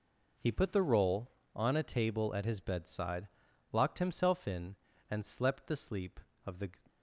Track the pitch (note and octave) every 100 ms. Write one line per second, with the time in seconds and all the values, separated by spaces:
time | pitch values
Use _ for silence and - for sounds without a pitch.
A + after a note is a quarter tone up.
0 | _ _ _ _ A#2+ - F#3 G3+ F3 A2
1 | F#2 G2 A#2+ _ _ - A#2 D3+ D3+ B2+
2 | A2+ G#2+ G#2+ G2 G2+ G#2 - F2+ - -
3 | F2 F2 G2+ _ _ _ _ A2 C#3 -
4 | F3+ - F3+ F3+ - F2+ F2 G2+ _ _
5 | _ G#2+ G#2 - B2+ C3+ - D3+ - G2+
6 | F2+ - - _ - F2+ G2 - _ _